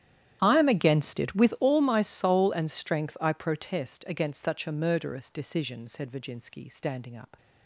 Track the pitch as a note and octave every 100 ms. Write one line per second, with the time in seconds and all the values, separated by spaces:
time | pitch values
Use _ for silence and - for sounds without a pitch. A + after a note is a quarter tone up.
0 | _ _ _ _ G3 D4 D4 F#3+ D#3+ D#3
1 | - - - F#3+ A#3 - C4 D4 C#4 A3
2 | G#3+ - F#3 F#3 F#3+ F3 D#3+ - - D#3
3 | D3+ - D#3+ D#3 - D#3 - F3+ B2+ -
4 | - D#3+ D3+ D3 - D#3 - D3+ E3 E3+
5 | C#3+ C3+ - - - E3+ B2+ A#2 A#2 -
6 | C3+ C3+ B2+ A#2+ - - B2+ - D3+ B2+
7 | B2 A#2 - - _ _